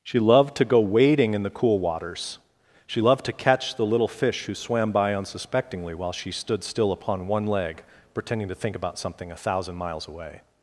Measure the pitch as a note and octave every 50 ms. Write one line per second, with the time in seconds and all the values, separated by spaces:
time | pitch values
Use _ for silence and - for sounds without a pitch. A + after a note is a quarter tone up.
0 | _ - - B2 A2 A2 A#2 C#3 C#3+ C#3+ - - C3+ G#2+ B2 A#2 G#2+ G2 G2+ A2+
1 | C3 C#3+ D3+ C#3+ B2 A2 G#2+ G2+ G2+ G2 - - - A#2 G#2+ G2 F2+ E2+ E2 E2
2 | E2+ E2+ E2+ - - - - - _ _ _ _ _ _ _ _ _ - - A#2+
3 | G#2+ A#2 C3+ C3+ - - - - - C3+ C3 - - - - - A2+ G#2 A2+ A#2
4 | A2+ G2+ - - - B2 A2 - - - G2+ - - - A#2+ A#2 A2 G#2+ G2+ G#2
5 | G2+ G2+ G2+ G2 F#2+ - - G2 - - - B2+ - - - F2+ F2 E2+ E2 E2
6 | F#2 F2 F2 - - F#2+ F2 - - - A2+ G2+ - - - - A2 G2+ F#2 -
7 | - - G2+ F#2 F2+ F#2 G#2+ G#2+ G#2 G#2+ G#2 G2 F2+ D#2+ D#2+ - - _ - -
8 | _ _ _ - - - A#2+ A2 G#2 F#2 F#2 - - A2 F#2+ F2+ F2+ F2 - -
9 | - F2+ E2+ - F2+ F2 E2+ - - A2 F#2+ F#2+ F#2 F#2 F2 F2 F2+ F2 D#2+ D#2+
10 | D#2 - D2+ E2 E2 D2+ D2+ D#2 _ _ _ _